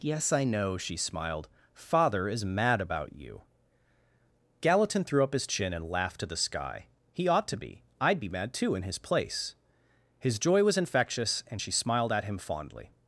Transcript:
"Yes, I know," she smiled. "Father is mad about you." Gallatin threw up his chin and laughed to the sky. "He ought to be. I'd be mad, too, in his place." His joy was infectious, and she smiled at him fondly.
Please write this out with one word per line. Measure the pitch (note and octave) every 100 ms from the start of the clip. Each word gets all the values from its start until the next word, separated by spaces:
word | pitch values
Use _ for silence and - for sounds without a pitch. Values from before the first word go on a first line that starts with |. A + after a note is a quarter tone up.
"Yes, | D3 D#3 -
I | D3
know," | C3+ G#2+ G2 F#2
she | - E2+
smiled. | - F2 E2 D#2 - _ _
"Father | - - E3 D#3+ G2 G2
is | A2+
mad | G2 F#2+ A#2+ A2+
about | F2 D#2+ D2
you." | C#2+ B1+ G1+ - _ _ _ _ _ _ _ _ _ _ _
Gallatin | D#3+ F#3+ G#3 G3+
threw | F3 C#3+
up | C3+
his | C#3 -
chin | - F#2+
and | E2+ E2
laughed | F2+ F#2 -
to |
the | F2
sky. | E2 - D2+ C2+ G1+ - _ _
"He | - F3
ought | F3 G#3+
to | -
be. | - - _ _
I'd | C#3+ F#3+
be | G2+
mad, | F2+ A2
too, | - A#3+
in | F#2+
his | F#2+ -
place." | - E3+ E2+ - - - _ _ _ _ _ _
His | C3 G#2+
joy | E3 G3
was | G#3 F#3+
infectious, | F3 C3 A#2+ - A2+ - -
and | G#2+
she | -
smiled | - - A#2+ A#2
at | G#2+
him | G2+ G2
fondly. | - D2+ D2+ A1+ - _